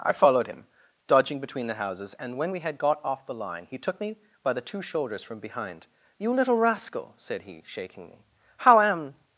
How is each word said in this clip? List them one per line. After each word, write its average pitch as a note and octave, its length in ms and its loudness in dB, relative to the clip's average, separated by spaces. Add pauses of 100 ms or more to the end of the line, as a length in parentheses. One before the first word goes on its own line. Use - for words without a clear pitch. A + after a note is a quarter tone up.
I F#3 100 2
followed C3 340 6
him, C2+ 180 -14 (400)
dodging C3+ 340 4
between B2+ 280 -6
the A2+ 80 -2
houses, G2+ 400 -6
and B2+ 200 -8
when D#3+ 180 -2
we F#3 100 -6
had D3+ 160 -6
got D3 260 2
off C3+ 220 -4
the B2+ 100 -8
line F2+ 340 -8
he C3 80 -10
took F#3 220 -6
me G#3+ 160 -8 (280)
by B2+ 100 2
the B2 80 -2
two G3 200 -8
shoulders B2+ 420 -4
from A2 180 -12
behind. G#2 460 -10 (300)
"You A3+ 160 -2
little B3+ 220 2
rascal," - 640 -2
said G2+ 240 -6
he, F2+ 240 -16
shaking F#2 420 -12
me, - 180 -20 (340)
"how A#3+ 200 8
am E3+ 360 0 (240)